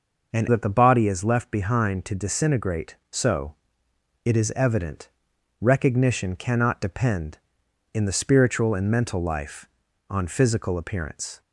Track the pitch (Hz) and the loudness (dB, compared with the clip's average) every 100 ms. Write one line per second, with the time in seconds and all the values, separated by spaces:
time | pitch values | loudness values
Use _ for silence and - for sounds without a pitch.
0 | _ _ _ 113 113 117 107 101 123 123 | _ _ _ -2 2 2 2 6 6 6
1 | 104 92 101 120 - 107 95 120 107 95 | 2 0 0 0 -2 -4 0 0 0 -2
2 | - 95 98 - 156 131 98 82 - - | -6 -6 -4 -2 0 0 -2 -4 -8 -16
3 | _ - 127 82 71 - _ _ _ _ | _ -2 0 0 -4 -14 _ _ _ _
4 | _ _ 120 113 104 - 131 110 82 67 | _ _ 0 0 0 0 0 0 -4 -10
5 | - _ _ _ _ _ 110 135 143 123 | -20 _ _ _ _ _ 2 4 2 2
6 | 131 - 95 90 - 120 120 - 98 - | 0 0 -6 -6 -2 0 0 0 -6 -2
7 | 131 95 78 - _ _ _ _ _ 110 | -2 0 -6 -12 _ _ _ _ _ -4
8 | 101 - - 135 127 - 113 98 98 117 | -2 -2 2 4 4 2 -2 0 0 0
9 | 120 92 85 78 71 - - _ _ _ | 0 -4 -2 -4 -6 -14 -20 _ _ _
10 | _ 98 90 - 127 113 - 87 - 95 | _ -6 -4 0 0 0 -2 -6 -4 -6
11 | 73 - - - _ | -6 -10 -14 -14 _